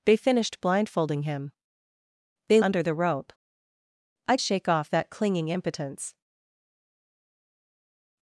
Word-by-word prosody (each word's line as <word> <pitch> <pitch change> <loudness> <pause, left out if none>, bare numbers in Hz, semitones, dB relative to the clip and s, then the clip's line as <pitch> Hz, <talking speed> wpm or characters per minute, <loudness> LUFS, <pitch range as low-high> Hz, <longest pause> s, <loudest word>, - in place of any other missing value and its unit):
They 215 0 +7
finished 235 -1 +1
blindfolding 180 -6 0
him, 145 -1 -6 1.0
they 215 0 +8
under 190 -5 +3
the 165 -1 -1
rope. 170 -4 -1 1.0
I 245 - +5
shake 195 -7 -1
off 160 -3 +2
that 165 -1 0
clinging 185 -8 -1
impotence. 165 -5 -6
175 Hz, 100 wpm, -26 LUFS, 155-210 Hz, 1.0 s, they